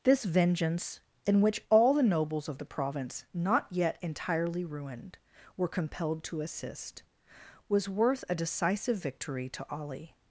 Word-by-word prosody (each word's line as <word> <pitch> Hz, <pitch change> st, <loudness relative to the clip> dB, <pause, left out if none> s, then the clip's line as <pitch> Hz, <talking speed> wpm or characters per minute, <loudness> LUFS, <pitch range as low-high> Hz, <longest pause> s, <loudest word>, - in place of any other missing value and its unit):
This 265 Hz, 0 st, +6 dB
vengeance, 175 Hz, -2 st, +2 dB, 0.3 s
in 200 Hz, 0 st, +6 dB
which 210 Hz, +1 st, +3 dB
all 230 Hz, +5 st, +8 dB
the 295 Hz, -, +3 dB
nobles 155 Hz, -, +1 dB
of 145 Hz, -, -6 dB
the 145 Hz, -, -9 dB
province 140 Hz, -2 st, -5 dB
not 185 Hz, +7 st, +2 dB
yet 180 Hz, -3 st, 0 dB
entirely 170 Hz, +1 st, -2 dB
ruined 145 Hz, +1 st, -10 dB, 0.4 s
were 180 Hz, -1 st, 0 dB
compelled 160 Hz, -2 st, -3 dB
to 160 Hz, -3 st, -5 dB
assist, 155 Hz, +2 st, -8 dB, 0.7 s
was 200 Hz, -1 st, +2 dB
worth 230 Hz, +7 st, +2 dB
a 180 Hz, -, 0 dB
decisive 185 Hz, +7 st, 0 dB
victory 135 Hz, -5 st, -5 dB
to 135 Hz, -, -8 dB
Ali. 150 Hz, +1 st, -9 dB
170 Hz, 145 wpm, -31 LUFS, 155-200 Hz, 0.7 s, all